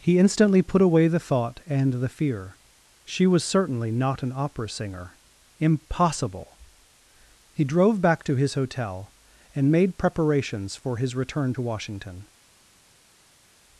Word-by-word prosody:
He 175 +1 +4
instantly 195 0 +5
put 190 +1 +2
away 165 -3 +6
the 170 +1 +1
thought 125 -5 -3
and 135 -2 +1
the 125 +1 -3
fear. 105 - -5 0.5
She 185 - +1
was 175 -3 +4
certainly 130 - 0
not 130 +4 -2
an 125 -1 -4
opera 135 -4 -6
singer 90 -4 -10 0.4
impossible! 160 +1 -1 1.0
He - - 0
drove 180 - +3
back 165 -4 +3
to 150 - -1
his 140 +1 0
hotel, 120 -8 -6 0.4
and 140 0 +3
made 180 +3 +3
preparations 145 - -1
for 125 -3 -6
his 130 +1 -3
return 130 0 -3
to 125 - -5
Washington. 105 -4 -8
135 Hz, 135 wpm, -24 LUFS, 120-170 Hz, 1.0 s, away